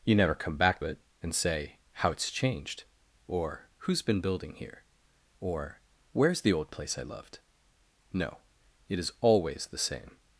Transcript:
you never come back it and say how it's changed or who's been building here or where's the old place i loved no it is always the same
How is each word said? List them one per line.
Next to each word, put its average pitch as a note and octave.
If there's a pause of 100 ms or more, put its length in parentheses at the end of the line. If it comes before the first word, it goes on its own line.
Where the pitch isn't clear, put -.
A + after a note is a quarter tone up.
you A2
never F2+
come D#2
back F2+
it D#2 (220)
and D#2
say D#2 (160)
how F2
it's -
changed - (440)
or E2+ (100)
who's F#3
been G2+
building F#2
here - (560)
or D#2+ (320)
where's D#3+
the G2+
old D#2
place -
i -
loved - (720)
no F#2 (500)
it G2
is E2+ (100)
always G2
the -
same - (220)